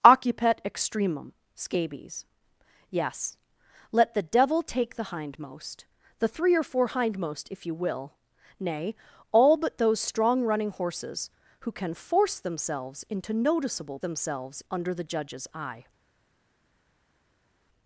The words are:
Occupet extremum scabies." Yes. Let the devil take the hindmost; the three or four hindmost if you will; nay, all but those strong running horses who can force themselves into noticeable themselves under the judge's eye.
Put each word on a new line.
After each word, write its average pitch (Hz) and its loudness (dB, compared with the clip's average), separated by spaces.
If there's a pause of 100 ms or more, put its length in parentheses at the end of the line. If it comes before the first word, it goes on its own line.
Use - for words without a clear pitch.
Occupet 233 8
extremum 170 -4 (220)
scabies." - -6 (640)
Yes. - -4 (540)
Let 226 4
the 208 0
devil 262 2
take - -4
the 220 -6
hindmost; 151 -10 (340)
the 226 2
three 349 4
or 330 2
four 254 0
hindmost 190 -4
if - -12
you 170 -4
will; 151 -4 (460)
nay, 175 -4 (360)
all 269 8
but 302 -2
those 226 2
strong 240 0
running 214 -2
horses - -8 (320)
who 233 -6
can 175 -6
force - 0
themselves 143 -8
into 208 -6
noticeable 233 -2
themselves 143 -8
under 180 -4
the 170 -6
judge's 147 -8
eye. 131 -10 (2000)